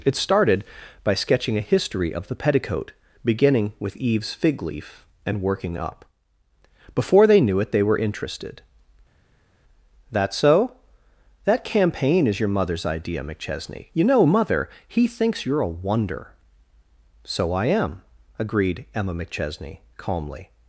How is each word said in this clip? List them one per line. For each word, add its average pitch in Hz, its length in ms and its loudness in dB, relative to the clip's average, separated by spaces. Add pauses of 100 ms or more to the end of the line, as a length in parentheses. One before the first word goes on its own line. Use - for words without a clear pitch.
It 135 100 2
started 139 480 2 (400)
by 101 100 0
sketching 117 440 0
a 104 100 -4
history 95 460 -2
of 92 140 -8
the - 80 -6
petticoat, 131 580 -2 (300)
beginning 117 560 2
with 101 180 -6
Eve's 113 360 -2
fig - 280 0
leaf - 440 -10 (200)
and 101 160 -2
working 92 360 -4
up. - 280 -8 (920)
Before 196 320 6
they 208 140 6
knew 98 180 2
it 104 120 -2
they 104 120 2
were 104 140 2
interested.' - 640 -8 (1500)
"'That 98 220 0
so? 165 420 4 (680)
That 226 180 2
campaign 175 640 2
is 101 140 0
your 107 100 0
mother's 90 360 -2
idea, 80 380 -4
McChesney.' - 680 -10
You 165 100 2
know, 240 220 4
Mother, 147 440 2 (180)
he 233 200 2
thinks - 380 -2
you're 143 140 0
a 104 80 0
wonder." 92 640 -4 (920)
"So 87 300 -4
I 95 120 0
am," 139 360 -2 (360)
agreed 104 560 -2
Emma 98 200 -4
McChesney 80 640 -8 (200)
calmly. 78 520 -6 (180)